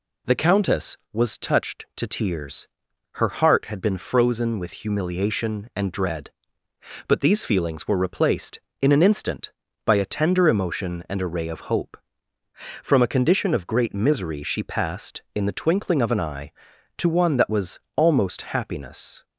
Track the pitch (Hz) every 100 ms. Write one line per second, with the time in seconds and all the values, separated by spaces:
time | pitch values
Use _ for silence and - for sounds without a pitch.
0 | _ _ - 127 165 202 185 82 - -
1 | _ 107 120 - - 143 - - - -
2 | 117 - 104 82 71 - - _ _ _
3 | _ - 110 - 156 135 - 101 104 95
4 | - 123 123 113 117 110 90 - 107 104
5 | 90 87 104 - 110 107 104 - 98 98
6 | 92 78 69 _ _ _ _ _ - -
7 | - - 147 202 - 98 85 80 - 95
8 | 92 - 151 95 - - _ _ 139 143
9 | 190 208 - 73 - _ _ _ - 104
10 | 98 - 160 185 175 107 92 - 90 87
11 | - 98 90 85 82 82 - 113 71 -
12 | _ _ _ _ _ - - - - 135
13 | 120 127 127 190 185 123 87 113 120 101
14 | 117 135 85 76 73 - - - 85 90
15 | - - _ 104 101 - - 190 - 156
16 | 113 113 80 71 73 _ - _ _ -
17 | 170 165 175 135 - 104 92 - _ -
18 | 165 143 95 - - 127 113 80 64 -
19 | - - _